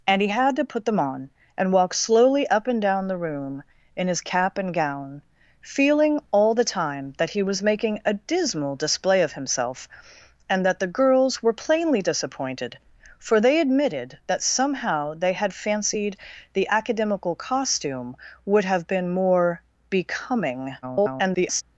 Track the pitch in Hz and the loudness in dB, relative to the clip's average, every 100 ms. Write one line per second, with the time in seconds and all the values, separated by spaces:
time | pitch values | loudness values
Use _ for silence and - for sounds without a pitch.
0 | - 196 202 214 269 277 277 233 220 202 | 2 2 2 2 2 2 -2 -2 0 0
1 | 139 131 135 _ _ - 185 185 180 - | 0 -4 -12 _ _ -4 2 4 4 0
2 | - 226 254 277 285 208 254 233 202 190 | 2 6 6 4 2 0 0 0 0 0
3 | 190 185 165 143 139 139 - _ _ - | -2 -4 -4 -6 -8 -10 -14 _ _ -4
4 | 180 170 - 180 185 202 190 170 151 139 | -2 -2 -2 0 0 -2 -4 -2 -2 -4
5 | 135 143 _ _ _ _ - - 277 294 | -10 -16 _ _ _ _ -8 0 2 4
6 | 302 294 _ 208 214 226 233 190 156 139 | 2 0 _ 4 4 2 0 -2 -4 -4
7 | 139 139 165 208 196 190 208 214 226 214 | -10 -4 -2 0 -2 0 0 0 -2 -2
8 | - 202 - 339 311 160 143 139 151 - | -2 -4 -2 -2 -2 -2 -6 -4 -4 -2
9 | 185 190 156 151 135 - 123 131 - - | 2 2 2 -2 -6 -4 -4 -6 -16 -20
10 | - - - _ - 190 185 185 190 175 | -20 -20 -20 _ -4 0 2 0 -4 2
11 | 262 262 262 - 226 226 - 320 330 240 | 4 4 4 2 -2 -2 0 0 2 0
12 | 180 147 139 - 135 127 120 - _ _ | 0 -2 -6 -6 -8 -6 -10 -12 _ _
13 | - - - 220 240 311 285 262 285 143 | -20 -20 2 4 6 4 4 2 2 -2
14 | 127 - - 185 - - 277 262 233 156 | -10 -12 -4 -2 0 0 0 -2 -2 -2
15 | 147 156 180 185 202 - 214 214 208 214 | -2 -2 0 0 -4 -4 -4 -2 -2 -2
16 | 208 190 - - - 190 - 214 214 220 | -4 -8 -18 -20 -6 -2 0 0 0 -2
17 | 214 196 180 160 - 262 262 - 147 131 | -2 -2 -4 -6 -4 -4 -2 -4 -4 -6
18 | 123 131 - - - 208 190 190 165 190 | -10 -14 -20 -14 0 2 2 -2 0 -2
19 | 180 180 185 180 175 175 _ _ _ 190 | -2 0 2 4 2 -2 _ _ _ -4
20 | - - - 247 156 127 135 139 127 160 | -2 -8 -4 -2 -2 -4 -10 -10 -6 0
21 | 208 262 190 180 180 - - | 0 0 0 0 0 -4 -8